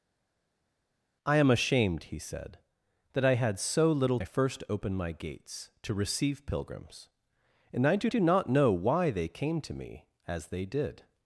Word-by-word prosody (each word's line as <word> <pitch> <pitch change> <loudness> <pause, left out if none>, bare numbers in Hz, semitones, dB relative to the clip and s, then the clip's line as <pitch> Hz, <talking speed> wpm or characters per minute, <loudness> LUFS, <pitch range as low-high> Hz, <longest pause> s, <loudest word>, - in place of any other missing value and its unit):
I 145 +1 +4
am 145 -3 +7
ashamed, 115 - +3
he - - -11
said, - - -11 0.5
that 135 - -1
I 130 -1 +6
had 115 -6 -1
so 160 0 +3
little 130 -4 +1
I - - -4
first 135 -1 -2
opened 100 -1 -4
my 85 -3 -4
gates 75 - -11
to - - -4
receive 140 +8 -2
pilgrims, 70 - -9 0.6
and 125 +4 +2
I 190 - +5
do 220 +3 0
do 235 -1 +1
not 180 -4 +3
know 140 +2 +5
why 135 - +2
they 85 -10 -3
came 150 - -4
to - - -10
me 65 -2 -14 0.2
as 85 -2 -7
they 90 +2 -6
did. 95 - -5
130 Hz, 170 wpm, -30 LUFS, 95-145 Hz, 0.6 s, am